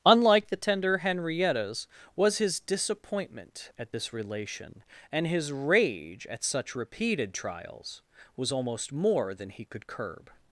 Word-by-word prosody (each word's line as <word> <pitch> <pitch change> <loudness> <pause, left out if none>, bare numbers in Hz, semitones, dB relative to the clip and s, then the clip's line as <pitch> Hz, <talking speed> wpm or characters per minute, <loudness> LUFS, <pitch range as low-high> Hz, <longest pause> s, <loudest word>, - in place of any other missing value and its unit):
Unlike 220 -2 +9
the - - -1
tender 190 -1 +2
Henrietta's 180 -1 0 0.3
was 210 +2 +4
his 200 -7 +1
disappointment 200 0 -4
at 115 -1 -11
this 115 0 -5
relation, 105 -2 -8 0.3
and 155 +3 0
his 165 -3 -1
rage 145 +11 +2
at - - -6
such - - -1
repeated 215 - -2
trials - - -9 0.3
was 130 +2 -1
almost 120 -2 -3
more 155 - +1
than 100 0 -12
he 110 +3 -13
could - - -14
curb. - - -10
170 Hz, 135 wpm, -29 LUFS, -, 0.3 s, Unlike